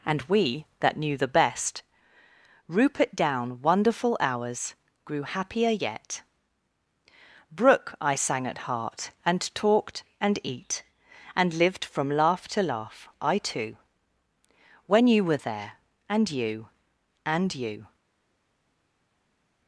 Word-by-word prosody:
And 150 Hz, -3 st, 0 dB
we 155 Hz, -, +1 dB
that -, -, +2 dB
knew 150 Hz, -2 st, -2 dB
the 135 Hz, -, 0 dB
best 125 Hz, -, +2 dB, 0.8 s
Rupert 260 Hz, -, +2 dB
Down 125 Hz, -6 st, -1 dB
wonderful 210 Hz, -, +3 dB
hours 120 Hz, -1 st, -2 dB, 0.3 s
grew 150 Hz, -1 st, -6 dB
happier 190 Hz, +9 st, -1 dB
yet. 215 Hz, -, -4 dB, 1.3 s
Brooke 250 Hz, +10 st, +5 dB
I 145 Hz, -, +2 dB
sang 130 Hz, -1 st, 0 dB
at -, -, -6 dB
heart, 120 Hz, -3 st, -5 dB, 0.2 s
and 175 Hz, +1 st, +1 dB
talked, 210 Hz, 0 st, +2 dB, 0.2 s
and 205 Hz, 0 st, +2 dB
eat, 130 Hz, -2 st, -5 dB, 0.5 s
And 180 Hz, -2 st, +3 dB
lived 175 Hz, +3 st, +2 dB
from 145 Hz, -2 st, -3 dB
laugh 160 Hz, +5 st, +3 dB
to 210 Hz, -, +1 dB
laugh, 110 Hz, -, -5 dB
I -, -, +1 dB
too, -, -, -5 dB, 1.1 s
When 220 Hz, +6 st, +6 dB
you 215 Hz, -4 st, +6 dB
were 155 Hz, -4 st, +2 dB
there, 105 Hz, -4 st, -8 dB, 0.3 s
and 215 Hz, +1 st, +2 dB
you, 110 Hz, -5 st, -4 dB, 0.6 s
and 170 Hz, +4 st, 0 dB
you. 110 Hz, -, -8 dB
155 Hz, 115 wpm, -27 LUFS, 125-205 Hz, 1.3 s, When